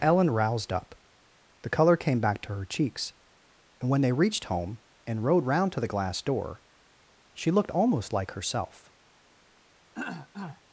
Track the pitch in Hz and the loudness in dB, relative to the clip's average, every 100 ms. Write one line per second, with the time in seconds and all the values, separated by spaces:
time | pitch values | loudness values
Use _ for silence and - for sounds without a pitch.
0 | 156 180 175 113 110 117 - 92 - - | 4 4 4 4 2 0 -2 -4 -6 -20
1 | _ _ _ _ _ _ - - 165 170 | _ _ _ _ _ _ -4 4 6 6
2 | - 127 107 101 - 101 95 - 135 - | 2 2 2 -2 -6 -8 -6 -2 -2 -2
3 | - - _ _ _ _ _ _ 123 139 | -12 -12 _ _ _ _ _ _ 0 2
4 | 131 127 202 214 - 90 87 117 _ _ | 2 4 2 0 -4 -4 -4 -10 _ _
5 | - 110 120 175 127 151 196 139 113 101 | -6 -2 2 2 2 0 0 -2 -2 -2
6 | 95 92 - 123 90 - _ _ _ _ | -2 -2 -2 -4 -4 -10 _ _ _ _
7 | _ _ _ - 165 185 - 165 233 151 | _ _ _ -4 0 2 2 0 2 0
8 | - 101 95 - - 120 95 - - _ | 0 -4 -4 -6 -4 -4 -6 -12 -20 _
9 | _ _ _ _ _ _ _ _ _ - | _ _ _ _ _ _ _ _ _ -12
10 | - 175 139 202 180 - _ | -12 -12 -14 -14 -14 -14 _